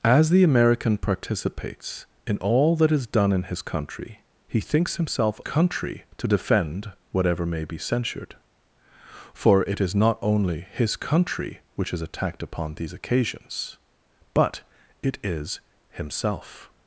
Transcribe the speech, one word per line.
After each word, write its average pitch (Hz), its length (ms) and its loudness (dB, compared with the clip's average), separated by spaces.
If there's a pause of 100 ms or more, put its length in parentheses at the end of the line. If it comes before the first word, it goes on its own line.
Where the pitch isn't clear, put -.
As 147 280 6
the 185 120 6
American 120 540 4
participates - 1080 -4 (180)
in 104 140 -2
all 135 380 2
that 156 140 4
is 143 140 0
done 101 260 2
in 92 120 2
his 87 180 -6
country, - 640 -8 (240)
he 117 120 0
thinks 160 360 0
himself 117 440 -2
country - 640 -2 (120)
to - 100 -6
defend 98 680 0 (180)
whatever 87 340 2
may 82 200 -2
be 80 120 -10
censured; - 580 -6 (1000)
for 98 300 4
it 98 180 -2
is 92 120 0
not 110 280 2
only 101 400 0
his - 340 -2
country - 640 -2 (160)
which 98 160 -2
is 85 80 -4
attacked 82 420 -6
upon 78 340 -6
these 82 180 -8
occasions, - 840 -4 (540)
but - 300 0 (400)
it 131 200 -2
is 85 380 -6 (300)
himself. - 800 -8 (180)